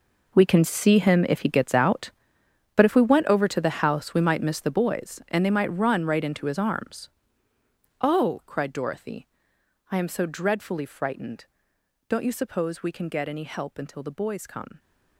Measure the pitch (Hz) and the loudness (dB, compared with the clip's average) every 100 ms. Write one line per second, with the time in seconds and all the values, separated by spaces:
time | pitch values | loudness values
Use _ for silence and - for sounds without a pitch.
0 | _ _ _ - 190 170 165 - 208 208 | _ _ _ 4 6 6 4 2 4 6
1 | 190 180 - - 147 139 127 123 143 - | 6 4 4 0 2 0 2 2 2 0
2 | - _ _ _ _ _ _ - 208 254 | -8 _ _ _ _ _ _ 4 6 6
3 | 233 294 - 202 202 - 160 - 151 151 | 4 4 4 2 2 0 -2 0 0 0
4 | - 170 170 156 151 156 147 139 233 - | -2 0 0 0 -2 -4 -2 0 -2 -4
5 | - - - 170 190 208 202 175 226 202 | -10 -18 -6 -2 0 0 -2 -2 0 0
6 | 160 156 151 151 143 143 214 - - - | 0 -2 -2 -6 -6 -2 -2 -4 -8 -18
7 | - _ _ _ _ _ _ _ _ _ | -20 _ _ _ _ _ _ _ _ _
8 | 269 359 247 117 _ - 143 143 123 71 | 0 2 0 -4 _ -6 -4 -4 -6 -8
9 | - - _ _ _ _ _ _ _ 190 | -12 -14 _ _ _ _ _ _ _ -4
10 | 175 - 175 156 190 214 - 175 143 - | -4 -4 -6 -2 -2 -2 -4 -8 -8 -6
11 | 139 - 117 113 - _ _ _ _ _ | -6 -6 -12 -12 -18 _ _ _ _ _
12 | _ 226 247 - 247 - 165 170 175 - | _ -4 -2 -4 -6 -4 -6 -6 -8 -6
13 | 170 151 143 151 151 - 143 - 143 - | -6 -6 -6 -8 -10 -10 -10 -10 -12 -10
14 | 143 147 208 202 - - - - _ _ | -12 -8 -8 -8 -12 -14 -14 -18 _ _
15 | _ | _